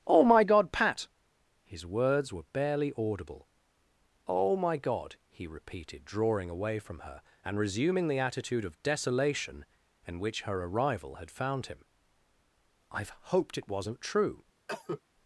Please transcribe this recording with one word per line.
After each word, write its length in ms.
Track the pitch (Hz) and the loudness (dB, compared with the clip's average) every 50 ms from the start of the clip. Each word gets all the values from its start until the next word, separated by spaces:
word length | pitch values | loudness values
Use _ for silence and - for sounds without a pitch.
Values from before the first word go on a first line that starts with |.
| _ | _
"Oh 160 | - - 330 277 | 8 8 10 10
my 200 | 233 233 226 214 | 10 10 8 8
God, 280 | 190 208 208 196 - | 8 6 6 6 4
Pat!" 360 | - - 226 190 - - - _ _ _ _ _ _ _ _ _ _ _ _ | 0 2 2 2 2 -2 -10 _ _ _ _ _ _ _ _ _ _ _ _
His 220 | _ 95 80 85 | _ -14 -12 -10
words 480 | 85 92 113 127 131 139 147 139 135 98 | -4 0 2 2 4 2 2 0 -2 -10
were 120 | 85 76 _ | -12 -12 _
barely 400 | - 135 143 147 147 147 147 143 143 | -4 -2 -2 0 0 0 -2 -2 -2
audible. 520 | - 110 107 107 95 87 - - - - _ _ _ _ _ _ _ _ _ _ _ _ _ _ _ _ | -2 -2 -2 -2 -4 -6 -12 -14 -16 -16 _ _ _ _ _ _ _ _ _ _ _ _ _ _ _ _
"Oh 300 | - 185 185 196 196 196 | -2 0 2 4 2 2
my 200 | 190 180 170 165 | 2 0 -2 -2
God!" 400 | 143 - 135 117 90 73 - - _ _ _ | -2 -2 -4 -4 -4 -6 -12 -16 _ _ _
he 180 | _ - 92 | _ -12 -12
repeated, 580 | 80 80 73 _ - - 92 78 - - 69 71 | -10 -10 -14 _ -12 -12 -12 -12 -12 -16 -18 -16
drawing 460 | - - 104 110 113 110 101 92 87 | -8 -2 0 2 2 2 0 -2 -6
away 280 | 85 87 101 110 110 107 | -6 -4 -4 -4 -4 -6
from 220 | - - 87 80 | -8 -10 -14 -14
her 220 | - 73 67 71 _ _ _ _ _ | -14 -16 -16 -16 _ _ _ _ _
and 140 | 92 98 101 | -4 0 0
resuming 500 | 104 101 92 107 135 175 185 185 175 156 | 0 0 0 0 0 2 2 2 0 0
the 100 | 139 135 | 0 0
attitude 460 | 131 127 - 131 - - 123 120 104 | 0 -2 -4 -6 -6 -4 -4 -4 -4
of 180 | 90 - _ | -6 -12 _
desolation 840 | - 143 151 - - 139 123 127 139 147 139 - - - 65 69 - _ _ _ _ _ _ _ _ | -2 -2 -2 0 -2 -2 0 2 2 0 0 -2 -6 -8 -10 -14 -18 _ _ _ _ _ _ _ _
in 120 | - 87 87 | -10 -8 -4
which 240 | 98 110 110 - | -4 -4 -4 -4
her 200 | - 104 98 92 90 | -6 -4 -4 -4 -4
arrival 520 | 87 92 113 135 147 123 95 - 69 - | -2 -2 0 0 0 0 -4 -6 -12 -12
had 140 | 87 85 80 | -14 -16 -16
found 360 | - - 131 135 139 135 - | -8 -6 -4 -4 -4 -4 -6
him. 180 | - - - - _ _ _ _ _ _ _ _ _ _ _ _ _ _ _ _ _ _ _ _ _ | -8 -12 -16 -16 _ _ _ _ _ _ _ _ _ _ _ _ _ _ _ _ _ _ _ _ _
"I've 200 | - - 101 - | -8 -8 -8 -8
hoped 480 | - - - - - 185 160 - - 147 | -12 -20 -6 2 2 2 2 0 -6 -10
it 100 | - - | -6 -4
wasn't 320 | 98 98 98 104 117 - | -4 -4 -4 -6 -8 -8
true!" 440 | - - - 208 208 135 - - _ _ _ _ _ - - - - - 160 - _ _ _ _ _ | -10 -2 0 0 0 0 -2 -8 _ _ _ _ _ -10 -10 -10 -8 -10 -10 -10 _ _ _ _ _